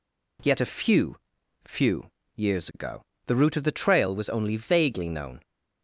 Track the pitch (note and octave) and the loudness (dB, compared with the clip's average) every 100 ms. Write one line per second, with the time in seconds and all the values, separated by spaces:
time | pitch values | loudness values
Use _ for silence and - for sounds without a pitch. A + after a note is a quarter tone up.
0 | _ _ _ _ C#3 C3+ B2 - - G3 | _ _ _ _ -2 0 -2 -2 2 2
1 | D#2+ - _ _ _ _ - - C3 D#2+ | 2 -6 _ _ _ _ -16 0 0 0
2 | - _ _ - G#2 F#2 - - B1+ A1 | -6 _ _ -2 0 0 -2 -6 -10 -10
3 | _ _ - A#2+ D3+ D3+ D3 - - F3 | _ _ -2 2 4 2 -2 0 2 2
4 | F#2+ G2 G#2+ A2+ G#2+ A2 - F3 D3+ G2 | 2 -2 -2 -2 -2 -4 0 2 2 0
5 | E2+ D#2+ C#2 B1+ _ _ _ _ | -4 -6 -8 -14 _ _ _ _